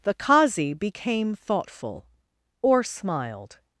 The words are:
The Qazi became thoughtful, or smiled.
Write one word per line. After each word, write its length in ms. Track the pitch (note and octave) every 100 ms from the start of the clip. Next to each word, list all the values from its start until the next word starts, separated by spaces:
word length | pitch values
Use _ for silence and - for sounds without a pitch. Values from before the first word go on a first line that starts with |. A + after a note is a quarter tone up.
The 120 | -
Qazi 600 | G3+ - D4 D4+ F#3+ C#3+ D3+
became 580 | G#3 - B3+ A3 G#3+
thoughtful, 680 | G#3 - G3 - - A#2 F2 _ _ _ _ _ _
or 220 | C4 B3+
smiled. 760 | A#3 - F#3+ D#3 A#2+ G#2 G2+ - _ _